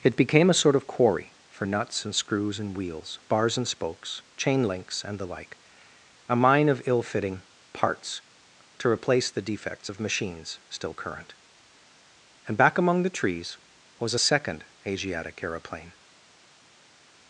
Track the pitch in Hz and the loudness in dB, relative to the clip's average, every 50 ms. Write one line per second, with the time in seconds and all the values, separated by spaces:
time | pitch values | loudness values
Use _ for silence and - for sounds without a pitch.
0 | - 135 - - 135 - - 151 170 190 165 - - 151 135 135 - - - - | 4 2 4 4 2 6 6 6 6 8 4 6 4 4 4 4 0 -2 2 4
1 | 131 110 90 78 - - - - _ _ - - 107 98 101 104 117 - - - | 4 6 6 2 -4 -10 -20 -20 _ _ -8 -6 -4 -2 -2 -2 -4 -4 -6 -8
2 | - 107 98 - - - 110 101 104 104 101 104 107 101 92 98 95 87 80 78 | -6 -4 -4 -4 -2 -2 -2 -2 -2 -2 -4 -4 -6 -6 -6 -6 -6 -6 -8 -10
3 | - - - - - _ 113 110 110 117 - 131 120 - - _ 90 82 82 - | -12 -14 -16 -16 -4 _ 2 2 2 2 0 0 -4 -4 -4 _ -6 -8 -8 -8
4 | - - - - - _ _ - - 143 135 135 123 101 92 92 92 - - - | -12 -12 -12 -12 -14 _ _ -2 0 2 2 4 2 2 0 -4 -8 -8 -10 -8
5 | - 101 104 95 98 87 85 80 78 - - - - - - - - - - - | -8 -8 -8 -8 -8 -10 -10 -12 -14 -18 -20 -20 -20 -20 -20 -20 -20 -20 -20 -20
6 | - - - - - - 123 120 127 127 139 147 151 151 135 123 - 131 123 117 | -20 -20 -20 -20 -4 -2 2 4 6 6 6 6 6 4 2 0 0 0 0 0
7 | 117 - - 107 98 98 92 92 - _ _ _ - _ - - - 95 78 - | 0 -2 -4 -2 -2 -2 -4 -8 -12 _ _ _ -20 _ -2 0 0 0 0 -4
8 | - - - - _ _ - - - - - - - _ _ - - 123 110 98 | -8 -12 -12 -12 _ _ -20 -20 -20 -20 -20 -20 -20 _ _ -2 0 0 0 2
9 | - - 127 127 - - - - 98 107 104 - - - 90 - - - 101 98 | 2 2 2 2 2 0 -6 -6 -4 -4 -6 -6 -6 -10 -10 -10 -12 -14 -8 -6
10 | 110 101 - - 117 95 85 82 80 - - - - - - - - 85 78 - | -4 -4 -4 -4 -4 -6 -8 -10 -12 -14 -14 -14 -14 -16 -12 -8 -8 -8 -8 -8
11 | - 85 76 - 85 - - - _ _ _ - _ _ _ - - - - - | -10 -10 -10 -10 -14 -18 -20 -20 _ _ _ -20 _ _ _ -20 -20 -20 -20 -20
12 | - - _ - - _ - - _ - 110 104 127 151 - - 180 180 175 180 | -20 -20 _ -20 -20 _ -20 -16 _ -6 4 4 4 6 6 4 2 2 2 2
13 | 180 185 - - - 101 87 85 87 - - - _ _ - - - - - - | 0 -2 -2 -2 -2 -2 -2 -2 -8 -12 -14 -16 _ _ -20 -20 -20 -20 -10 -6
14 | 120 113 113 117 - - 147 135 - 110 82 76 - - - - - 101 98 92 | -4 -2 0 0 2 2 2 0 0 -4 -8 -8 -12 -20 -20 -12 -6 -6 -6 -4
15 | 98 95 87 82 80 - - - - 87 82 82 - - 85 80 82 87 - _ | -4 -6 -6 -6 -8 -10 -10 -8 -6 -6 -6 -8 -10 -10 -12 -12 -12 -18 -20 _
16 | _ _ _ - _ _ _ _ _ _ _ _ _ _ _ _ _ _ _ _ | _ _ _ -20 _ _ _ _ _ _ _ _ _ _ _ _ _ _ _ _
17 | _ _ _ - - | _ _ _ -20 -20